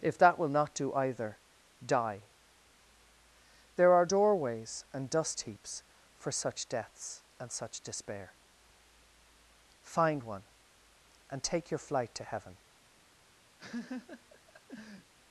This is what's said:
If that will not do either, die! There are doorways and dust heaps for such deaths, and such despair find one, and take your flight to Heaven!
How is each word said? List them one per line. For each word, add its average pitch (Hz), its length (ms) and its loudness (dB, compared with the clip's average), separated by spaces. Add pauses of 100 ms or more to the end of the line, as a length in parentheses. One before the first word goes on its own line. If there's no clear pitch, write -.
If 165 160 0
that 175 200 8
will 160 120 0
not 147 260 2
do 139 180 -2
either, 123 460 -2 (460)
die! 113 440 0 (1500)
There 180 160 8
are 175 140 8
doorways 170 880 2
and 135 160 -8
dust 160 320 -2
heaps - 420 -14 (300)
for - 180 -8
such - 360 -6
deaths, - 560 -8 (160)
and 123 120 -10
such - 300 -10
despair 104 540 -10 (1500)
find 156 420 0
one, 107 220 -12 (840)
and 135 120 -8
take - 280 -4
your 156 80 -4
flight 127 380 -4
to 104 80 -10
Heaven! 98 340 -10 (2750)